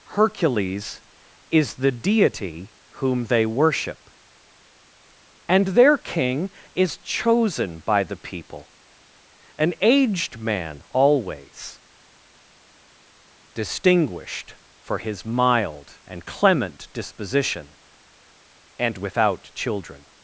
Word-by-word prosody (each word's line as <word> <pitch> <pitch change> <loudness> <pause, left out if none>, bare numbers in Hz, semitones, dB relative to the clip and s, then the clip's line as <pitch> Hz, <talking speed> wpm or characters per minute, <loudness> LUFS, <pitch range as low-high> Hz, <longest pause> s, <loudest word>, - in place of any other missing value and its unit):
Hercules 125 - -1 0.5
is 155 -8 +2
the 135 +2 +2
deity 115 - 0 0.2
whom 130 -2 -1
they 115 -1 +3
worship; 140 +8 0 1.4
and 190 +2 +4
their 250 +10 +7
king 135 - -2 0.3
is 185 -3 +1
chosen 220 - 0
by 100 +3 +1
the 95 - -9
people, - - -13 0.8
an 160 +3 +1
aged 220 - +3
man 95 -10 -4
always, 130 - 0 1.7
distinguished 155 - 0 0.2
for - - -5
his 105 -3 -8
mild 115 - 0
and - - -13
clement - - +1
disposition, 105 - -3 1.0
and 115 -4 -1
without 95 -1 -1
children. 70 -8 -6
125 Hz, 85 wpm, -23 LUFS, -, 1.7 s, their